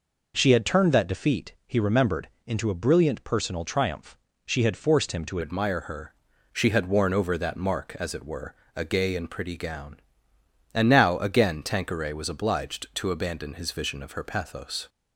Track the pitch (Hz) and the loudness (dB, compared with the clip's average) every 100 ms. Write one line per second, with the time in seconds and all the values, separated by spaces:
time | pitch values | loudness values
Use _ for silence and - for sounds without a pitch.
0 | _ _ _ - 139 120 107 185 185 131 | _ _ _ 2 6 6 6 4 6 4
1 | 90 92 156 107 - _ _ 123 104 117 | 2 -2 0 0 -4 _ _ 0 4 4
2 | 120 78 - _ - 113 110 87 117 170 | 4 0 -6 _ -6 -2 -2 0 4 4
3 | 160 117 - 110 - 90 85 143 117 73 | 4 0 -2 -2 -2 -6 -4 -2 -2 -4
4 | - - _ _ - 127 113 95 151 151 | -12 -20 _ _ -4 0 0 0 2 2
5 | - 87 78 90 78 92 104 87 - 76 | 2 -4 -4 -4 -4 -2 0 -2 -4 -10
6 | 76 _ _ _ _ - 117 104 90 101 | -12 _ _ _ _ 0 2 2 2 2
7 | 95 98 87 85 80 - 92 85 - - | 4 2 0 -2 -2 -2 -2 -2 -6 -8
8 | 85 - 69 73 - _ _ - 78 95 | -6 -6 -8 -10 -10 _ _ -10 -2 0
9 | 95 90 85 - 87 85 82 78 71 - | 0 -2 -6 -8 -8 -6 -8 -8 -12 -18
10 | _ _ _ _ _ _ _ 113 113 135 | _ _ _ _ _ _ _ 2 6 6
11 | 92 90 101 123 101 78 - 98 87 82 | 6 2 2 4 4 0 -4 -4 -4 -4
12 | 76 76 78 76 107 85 73 - - - | -4 -6 -8 -4 -2 -2 -4 -12 -10 -6
13 | 95 85 90 80 76 76 82 - 78 71 | -4 -2 -4 -6 -10 -8 -8 -4 -6 -6
14 | 69 - - 107 87 76 - - - _ | -10 -10 -6 -6 -6 -12 -10 -10 -10 _
15 | _ | _